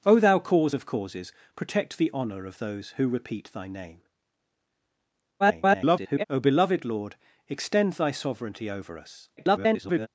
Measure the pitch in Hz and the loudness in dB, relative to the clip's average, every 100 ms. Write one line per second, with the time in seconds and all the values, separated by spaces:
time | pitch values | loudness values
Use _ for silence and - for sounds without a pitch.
0 | 196 226 208 190 - 175 170 139 - 117 | 6 6 8 4 4 2 4 0 -4 -6
1 | 98 92 90 _ _ - 180 202 196 - | -4 -10 -12 _ _ -10 -4 -4 -4 -4
2 | 160 135 120 98 95 - 107 104 98 - | -2 -2 -6 -8 -12 -8 -8 -8 -10 -4
3 | 131 120 - 107 - 104 95 98 87 87 | -2 -2 -6 -10 -10 -14 -12 -12 -14 -20
4 | _ _ _ _ _ _ _ _ _ _ | _ _ _ _ _ _ _ _ _ _
5 | _ _ _ _ 101 82 196 196 147 180 | _ _ _ _ 2 2 2 2 2 0
6 | 95 139 - 135 139 143 185 185 120 107 | 0 -4 -2 0 2 4 2 0 -2 -6
7 | 104 - _ _ _ 139 - 208 202 170 | -6 -14 _ _ _ -10 -2 0 0 0
8 | 151 139 143 117 113 101 107 101 90 82 | -4 -2 -6 -6 -10 -8 -8 -8 -10 -16
9 | - - _ - 180 196 214 220 190 175 | -16 -20 _ -6 0 2 2 0 0 -2
10 | - | 0